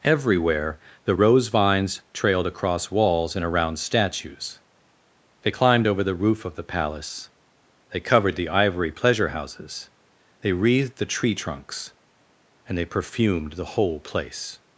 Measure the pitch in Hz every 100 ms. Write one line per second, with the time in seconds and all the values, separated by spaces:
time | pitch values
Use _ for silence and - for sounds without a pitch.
0 | 139 151 131 92 82 76 78 76 - -
1 | - 90 104 131 113 110 101 98 98 -
2 | _ - 107 92 87 - 95 87 - 101
3 | 104 85 82 98 85 85 82 80 - 120
4 | 98 - - - - - _ _ _ _
5 | _ _ _ _ 107 - 127 120 110 98
6 | 95 87 107 107 90 82 80 90 76 76
7 | - - - _ _ _ _ _ _ 90
8 | - 123 98 87 85 92 101 87 82 -
9 | 123 110 85 76 71 - 76 - - _
10 | _ _ _ _ 104 90 113 131 135 -
11 | 101 - 120 101 - 69 - - - _
12 | _ _ _ _ _ _ - 90 82 101
13 | 82 - 110 87 76 82 82 - 98 76
14 | - 92 64 - - - _